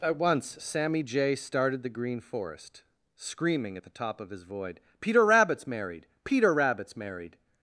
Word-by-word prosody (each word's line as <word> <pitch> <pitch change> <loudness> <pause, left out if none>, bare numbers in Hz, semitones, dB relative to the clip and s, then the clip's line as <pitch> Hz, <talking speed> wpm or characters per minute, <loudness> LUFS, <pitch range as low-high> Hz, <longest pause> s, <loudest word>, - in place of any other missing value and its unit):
At 160 0 0
once 150 -7 +1
Sammy 155 0 -1
Jay 140 +1 0
started 135 -1 -2
the 125 - -5
Green 120 +1 -6
Forest, - - -10 0.3
screaming 145 - -3
at 90 - -13
the - - -22
top 110 -2 -8
of 105 - -12
his 100 -3 -13
void: 95 -1 -10 0.2
"Peter 225 +2 +5
Rabbit's 220 -5 +6
married! 95 -10 -8 0.2
Peter 260 -10 +4
Rabbit's 145 -4 0
married!" 90 -7 -11
130 Hz, 165 wpm, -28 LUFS, 105-160 Hz, 0.3 s, Rabbit's